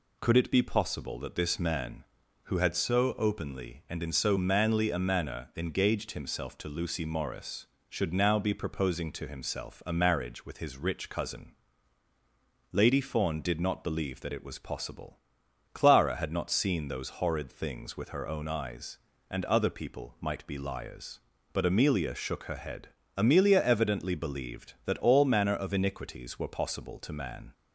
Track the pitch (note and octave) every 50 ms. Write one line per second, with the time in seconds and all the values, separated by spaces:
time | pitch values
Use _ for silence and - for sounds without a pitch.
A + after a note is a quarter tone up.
0 | _ _ _ _ - A#2 A#2 B2+ A#2+ - - B2+ B2 - - A2 F#2 - - -
1 | C2 B1 A#1 B1 C#2 B1+ - - F2 - - - F2 E2 D#2+ C#2 B1+ A#1 A1 A1
2 | - _ _ _ _ _ _ _ _ - G2 E2+ F2+ F2 E2 - - - A#2+ B2
3 | B2+ C3 - - A2 G#2+ G#2 - D#2+ C#2+ C2+ C2 B1 A#1 C2 C#2+ _ _ F2 E2+
4 | E2 D#2+ D#2+ - - G#2+ G2+ F#2+ F2+ F#2 F#2+ G2+ A2 A2 A2+ A2 A2 G#2+ D2 F#2
5 | F#2 F#2 F#2+ F2+ D#2+ C#2 A#1+ A#1+ B1+ - _ E2 E2+ E2 C#2+ F#2+ G2 G#2 A2+ G#2
6 | - - - D2+ C#2 C2 - - C#2 B1+ - - - D#2 D2 E2 F2 E2+ - -
7 | D#2+ D#2 D#2+ D#2+ D2+ C2 A1 G1+ - - - - - _ _ _ _ _ - -
8 | G2+ E2 E2+ F#2 G2+ G#2 G#2+ G#2+ F#2+ G#2 G2+ - - F#2 - - G2 F#2+ E2+ E2
9 | E2 D#2+ - - D#2+ C2+ D2 C2+ B1 - - C2 A1+ A1+ - - - E2 E2+ E2+
10 | F2+ F2+ E2+ C#2+ B1 A#1+ A#1+ - - D#2 D2 - E2+ D2 C2 C2+ D2 F#2 F#2 -
11 | - - - - D2 - - A1+ G1+ - _ _ _ _ _ _ _ _ _ _
12 | _ _ _ _ _ _ _ _ _ _ _ _ _ _ - G2 G#2+ A#2+ B2+ C#3
13 | C3 - - A#2 G2 E2+ D#2 D#2 C#2 F2 E2+ D#2 F2 F#2 F2 - - E2+ D#2 E2
14 | D#2 C#2 B1+ - - C#2+ C#2+ C2+ C#2 C#2 C2+ - - - C#2+ C2+ - - - -
15 | G1+ G1+ - _ _ _ _ _ _ _ _ _ _ _ _ - - C#3+ C#3 A2+
16 | D#2+ C#2 B1 C#2 E2+ D2+ D#2+ E2+ - - - - - G2 F2+ E2 D2 C#2 C2+ C2
17 | C2+ - - - F#2 F2 D#2+ D#2 C#2+ B1+ - - E2 D2+ B1+ A1+ A1+ A1+ - -
18 | C#2+ - - D2 B1+ - D#2 D2+ D2+ D2+ D#2 D2+ C2+ B1 A#1 B1 - - - _
19 | _ _ _ _ _ _ - F#2+ - - G#2 A2+ G#2 A2 - - - C#2+ - -
20 | A#1+ B1 - _ - D#2 D2+ - - - D2 C#2 C#2 C#2 C2 B1 A#1 G#1 G1+ G1+
21 | - - - - _ _ _ _ _ _ _ G2 F2 F2 F2+ G#2+ C3+ D3 C3 G2
22 | D#2 C2 - - - - F#2 - - - D2+ C2 - D2+ A#1+ G#1 - - _ _
23 | _ _ _ G2 G#2 A#2+ D3 F3+ G3 G3+ G3 F#3 - B2 A#2+ G#2 A2 G2 G#2 F#2
24 | - F#2 F2+ D2+ D2+ D2+ C#2 C#2 B1+ A#1+ A1+ G#1+ - - - _ _ - F#2+ -
25 | - A#2+ B2+ C#3 D3 C#3 A#2 G#2 G2+ G2+ G2+ - G2 F2 G2 G2 F#2+ G2 - -
26 | - - - B1 B1 A#1+ - - D2+ D2 - - D#2 - - - B1 B1 A1 -
27 | - - D#2+ C#2+ C#2 B1 A1+ G#1 A1 A1+ - _ _ _